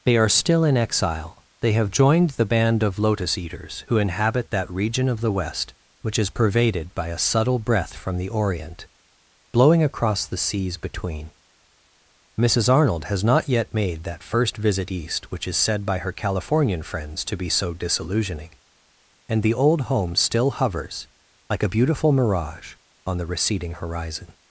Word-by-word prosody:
They 120 -2 +4
are 110 -1 +4
still 165 +9 +5
in 145 -5 +4
exile: 85 -7 -2
they 115 -2 +1
have 110 -2 +1
joined 150 - +5
the 115 -5 -1
band 115 -1 +3
of 105 -3 0
lotus 105 -5 +1
eaters 85 -3 -10
who 115 - +2
inhabit 105 +5 -1
that 95 -4 -3
region 110 +8 -1
of 120 -4 -2
the 115 -2 0
West 95 -5 -4 0.3
which 110 -1 -2
is 105 -4 0
pervaded 105 -6 0
by 85 -1 -4
a 85 0 -7
subtle 125 +3 +2
breath 110 -4 -1
from 95 -1 -6
the 90 +1 -4
Orient, 95 -7 -4 0.6
blowing 150 +7 +6
across 110 -8 0
the 90 - -4
seas 95 -4 0
between. 80 -2 -8 1.1
Missus 120 0 +3
Arnold 125 - +3
has 100 +3 -3
not 120 +7 +3
yet 115 -4 -1
made 90 -7 -2
that 85 0 -9
first 115 +8 0
visit 100 -3 -1
East 85 -4 -5
which - - -7
is - - 0
said 105 -2 +3
by 95 -2 -1
her 95 +1 -5
Californian 100 - -1
friends 75 -1 -6
to 105 - -4
be 90 -1 -6
so 85 +1 +2
disillusioning, 85 -1 -2 0.7
and 110 -1 0
the 110 0 +3
old 145 +6 +3
home 110 -10 -2
still 115 +7 +4
hovers, 120 -11 -4 0.4
like - - -3
a 105 - +1
beautiful 135 - +2
mirage, 95 - -1 0.3
on 90 -1 -3
the 85 - -6
receding 90 0 0
horizon. 85 -1 -8
105 Hz, 170 wpm, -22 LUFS, 90-115 Hz, 1.1 s, blowing